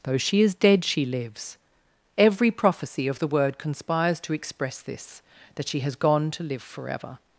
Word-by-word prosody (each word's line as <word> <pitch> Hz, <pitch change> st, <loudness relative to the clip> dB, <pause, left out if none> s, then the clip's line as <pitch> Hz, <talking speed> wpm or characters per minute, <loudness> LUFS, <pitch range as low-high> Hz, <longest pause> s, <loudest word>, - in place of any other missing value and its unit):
Though 130 Hz, 0 st, -1 dB
she 200 Hz, -, +3 dB
is 215 Hz, -3 st, +4 dB
dead 200 Hz, -2 st, +6 dB
she 155 Hz, -2 st, 0 dB
lives. 125 Hz, -4 st, -7 dB, 0.6 s
Every 220 Hz, +3 st, +6 dB
prophecy 175 Hz, -9 st, 0 dB
of 135 Hz, -2 st, -4 dB
the 160 Hz, -, -1 dB
word 140 Hz, -2 st, 0 dB
conspires 165 Hz, +2 st, -2 dB
to 155 Hz, -, -5 dB
express 135 Hz, -3 st, -6 dB
this, -, -, -13 dB, 0.3 s
that -, -, -7 dB
she 145 Hz, -, -2 dB
has 140 Hz, -2 st, -4 dB
gone 150 Hz, +1 st, +2 dB
to 170 Hz, -, -7 dB
live 135 Hz, -6 st, -6 dB
forever. -, -, -10 dB
155 Hz, 180 wpm, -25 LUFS, 135-175 Hz, 0.6 s, dead